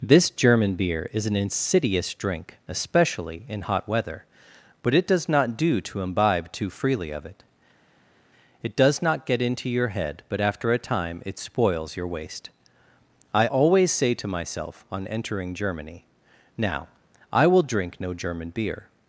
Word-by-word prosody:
This 155 +7 +8
German 115 -6 +5
beer 85 -3 -2
is 110 0 -2
an 105 - 0
insidious 100 - +1
drink, - - -6
especially 90 - 0
in 105 -2 -7
hot 95 - -3
weather; - - -3 0.6
but 120 +4 +2
it 180 +2 +5
does 185 -3 +2
not 140 -7 +2
do 165 +1 +2
to 100 - -8
imbibe 90 -2 +1
too 105 - -4
freely 115 - -2
of 75 -1 -9
it. - - -17 1.2
It - - -6
does 135 +2 +5
not 160 -2 0
get 125 -2 0
into 125 +1 -2
your 125 0 +1
head, 95 -9 -5
but 100 0 -3
after 105 +3 +1
a 120 - +2
time 85 -7 -4
it 95 - -8
spoils 80 -1 -1
your 90 -1 -5
waist. 80 -3 -9 0.8
I 110 +2 +5
always 160 +9 +5
say 120 - +3
to 105 - -7
myself 85 -3 -7
on 95 +1 -6
entering 105 -5 -5
Germany: 85 -4 -6 0.5
"Now, - - -2 0.5
I 155 - +7
will 180 +1 +7
drink 100 -10 -3
no 90 -1 -5
German 85 -1 -7
beer. 110 +3 -5
105 Hz, 165 wpm, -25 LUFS, 90-130 Hz, 1.2 s, This